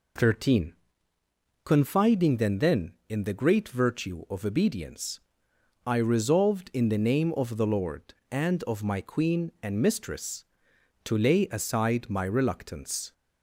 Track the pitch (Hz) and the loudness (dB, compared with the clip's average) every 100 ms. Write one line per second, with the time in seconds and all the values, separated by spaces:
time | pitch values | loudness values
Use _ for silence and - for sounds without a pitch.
0 | _ - 117 110 - 117 80 _ _ _ | _ 2 2 4 2 2 0 _ _ _
1 | _ _ _ _ _ _ - 151 135 196 | _ _ _ _ _ _ 2 2 4 2
2 | 214 214 165 117 107 98 160 131 85 _ | 4 4 2 2 0 2 2 0 -4 _
3 | _ 110 101 98 143 214 214 123 123 - | _ -6 -4 0 2 2 0 0 0 0
4 | 98 85 - 95 104 117 208 117 71 - | -10 -10 -8 -6 -2 0 0 -2 -10 -10
5 | - - _ _ _ _ _ _ - 120 | -12 -12 _ _ _ _ _ _ -2 0
6 | 113 117 110 170 202 196 - 127 117 107 | 2 2 4 4 4 0 -6 0 0 2
7 | 110 139 165 156 120 110 107 104 87 73 | 2 2 0 -2 -4 0 0 0 -2 -8
8 | - _ _ 131 165 180 - 107 104 98 | -16 _ _ -4 -2 -2 -4 -4 -2 -4
9 | - - 160 170 165 _ 104 101 180 - | -4 -2 0 0 -4 _ -4 0 0 0
10 | - 76 - - _ _ _ _ _ _ | -8 -10 -10 -12 _ _ _ _ _ _
11 | - 110 117 180 202 110 - 117 110 120 | -4 2 4 4 2 -4 -4 -2 0 -2
12 | - 98 92 117 127 90 - 73 67 - | -2 -4 -2 0 0 -2 -10 -14 -8 -10
13 | - _ _ _ | -10 _ _ _